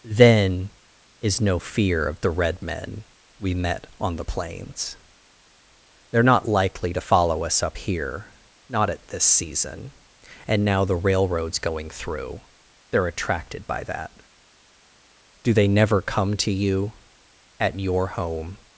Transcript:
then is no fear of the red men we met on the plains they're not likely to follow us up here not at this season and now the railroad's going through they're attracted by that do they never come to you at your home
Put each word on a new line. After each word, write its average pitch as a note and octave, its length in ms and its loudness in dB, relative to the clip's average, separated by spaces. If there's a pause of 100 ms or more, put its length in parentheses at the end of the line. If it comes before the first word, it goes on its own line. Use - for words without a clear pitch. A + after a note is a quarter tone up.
then G#2 680 6 (500)
is G#2+ 180 0
no F#2+ 200 2
fear F2 480 0
of D#2+ 140 -6
the F#2+ 100 2
red E2 300 0
men E2 440 -8 (340)
we F#2+ 140 -2
met F2 320 -2 (140)
on F2+ 160 -2
the D#2+ 100 -8
plains - 760 -8 (1120)
they're A#2 120 4
not B2 240 4
likely F#2+ 460 0
to F2+ 80 -2
follow E2 460 2
us - 180 -2
up E2+ 160 -4
here D#2+ 500 -6 (420)
not G#2+ 220 0
at - 200 -10
this - 140 -4
season - 680 -2 (560)
and G#2 160 2
now G2 200 4
the F#2 120 2
railroad's F2+ 640 0
going D#2 320 -6
through C#2 500 -8 (480)
they're F#2+ 160 2
attracted - 600 -6
by - 160 -6
that - 280 -10 (1300)
do A#2+ 100 4
they G2+ 140 6
never G#2 340 4
come G2+ 360 -2
to - 140 -2
you G2 420 0 (680)
at F#2+ 180 0
your F#2 300 0
home E2 500 -6 (200)